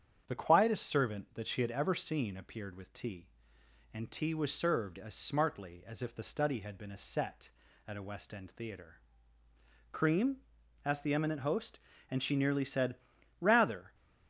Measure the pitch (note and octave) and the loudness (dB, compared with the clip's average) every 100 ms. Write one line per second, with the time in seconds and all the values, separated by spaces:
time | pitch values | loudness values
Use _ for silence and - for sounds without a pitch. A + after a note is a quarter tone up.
0 | _ _ _ B2 - E3 A3+ G#3 - D3 | _ _ _ -8 6 8 8 2 2 2
1 | B2 G#2 - - A2 - A#2 A#2 E3 F3 | 2 -2 -8 -8 -4 0 0 0 0 0
2 | - D#3 A2 F#2+ F#2 A2 G2+ F2+ F#2 - | -2 -2 -2 -4 -8 -8 -8 -10 -14 -6
3 | A#2 F2+ F2 _ _ _ _ - - A2 | -6 -6 -14 _ _ _ _ -20 -14 -10
4 | A#2 - D#3 D#3+ D3 - E3+ D3 G2+ E2+ | -8 -2 -2 0 -2 0 2 2 0 -8
5 | G#2+ - - C#3+ D#3 - F#2 F2 G2 A2+ | -10 -8 -2 2 2 0 -12 -12 -12 -8
6 | B2 - G2+ - D3 B2 G2+ G2 G#2 G2 | -6 -6 -6 0 0 0 -6 -10 -12 -10
7 | - - A2 - - _ - - - G#2 | -4 -4 -4 -8 -18 _ -20 -20 -10 -8
8 | G2 G2+ - G2+ F#2 - A#2 F#2+ E2 - | -8 -10 -10 -12 -12 -10 -8 -8 -14 -20
9 | _ _ _ _ _ _ _ _ _ - | _ _ _ _ _ _ _ _ _ 0
10 | D#3 E3 C4 C4 - - _ _ C#3+ D3 | 2 4 2 -2 -12 -20 _ _ -2 0
11 | D3+ D3 D#3 D3+ C3 G3 - - - - | 2 2 2 0 0 -2 -4 -14 -20 -20
12 | - C3 - C#3+ C#3 C#3+ C3+ C3+ B2+ B2 | -4 -2 0 2 2 2 0 0 0 -2
13 | _ _ _ _ F3+ A#3 F3 F#2+ F#2 _ | _ _ _ _ 6 6 6 0 -8 _
14 | _ _ | _ _